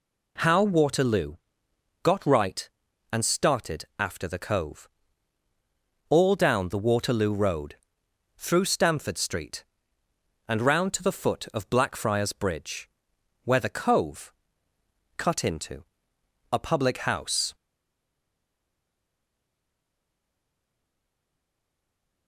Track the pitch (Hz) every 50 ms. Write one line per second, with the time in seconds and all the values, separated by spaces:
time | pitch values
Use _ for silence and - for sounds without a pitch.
0 | _ _ _ _ _ _ _ - - 165 165 185 214 208 180 160 151 139 - -
1 | 135 123 110 95 76 73 76 - _ _ _ _ _ _ _ _ _ _ _ _
2 | _ 160 190 196 - 156 139 117 101 95 - - - _ _ _ _ _ _ _
3 | _ _ - 113 110 - - - - 165 139 117 - - 82 73 - _ _ -
4 | 104 92 - - - 85 92 87 - - 107 95 80 73 - - - _ _ _
5 | _ _ _ _ _ _ _ _ _ _ _ _ _ _ _ _ _ _ _ _
6 | _ _ 147 165 185 190 202 - 185 151 123 101 92 87 98 101 98 117 117 120
7 | - - 123 110 107 104 104 98 104 98 87 78 73 73 - _ _ _ _ _
8 | _ _ _ _ _ _ _ _ - - 170 175 196 - - - 190 170 160 143
9 | - 107 90 - - - - 87 73 - - - _ _ _ _ _ _ _ _
10 | _ _ _ _ _ _ _ _ _ - 113 107 117 135 147 165 185 190 - -
11 | - 196 - - - 123 90 - - - - 110 - _ - 123 135 - - -
12 | - 113 104 101 104 104 - _ 104 95 82 73 - - - - - _ _ _
13 | _ _ _ _ _ _ _ _ _ 120 127 127 - 110 _ - - 240 240 170
14 | 90 76 71 - - - _ _ _ _ _ _ _ _ _ _ _ _ _ _
15 | _ _ _ - - 175 160 - - 104 82 76 - - 67 69 - _ _ _
16 | _ _ _ _ _ _ _ _ _ _ - 117 - - 165 147 135 127 123 -
17 | - 131 110 78 - - - - - - - _ _ _ _ _ _ _ _ _
18 | _ _ _ _ _ _ _ _ _ _ _ _ _ _ _ _ _ _ _ _
19 | _ _ _ _ _ _ _ _ _ _ _ _ _ _ _ _ _ _ _ _
20 | _ _ _ _ _ _ _ _ _ _ _ _ _ _ _ _ _ _ _ _
21 | _ _ _ _ _ _ _ _ _ _ _ _ _ _ _ _ _ _ _ _
22 | _ _ _ _ _